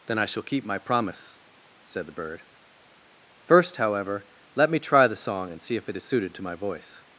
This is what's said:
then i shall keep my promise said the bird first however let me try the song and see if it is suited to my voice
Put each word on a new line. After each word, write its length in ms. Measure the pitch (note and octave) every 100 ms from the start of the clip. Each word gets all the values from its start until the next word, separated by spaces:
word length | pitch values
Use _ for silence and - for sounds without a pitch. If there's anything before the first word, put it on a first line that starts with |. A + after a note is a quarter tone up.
then 120 | - A2
i 80 |
shall 180 | G2+ A2
keep 220 | - C#3
my 120 | G#2+ G2
promise 600 | - A#2+ G2+ - - - - - - -
said 220 | - F#2+
the 60 | E2
bird 320 | D#2 D#2+ E2 - - - - - - - - - -
first 340 | - F3 F3 -
however 500 | A2 G2+ G2 G2+ - - -
let 140 | C3 D#3
me 100 | D#3+
try 280 | - C#3+ B2
the 80 |
song 360 | G#2 - G2 F#2
and 100 | D#2+
see 140 | -
if 120 | A2+ G#2
it 100 | F#2
is 80 |
suited 300 | - B2+ F#2
to 80 | -
my 120 | F#2+
voice 480 | E2+ G2+ D#2+ - - -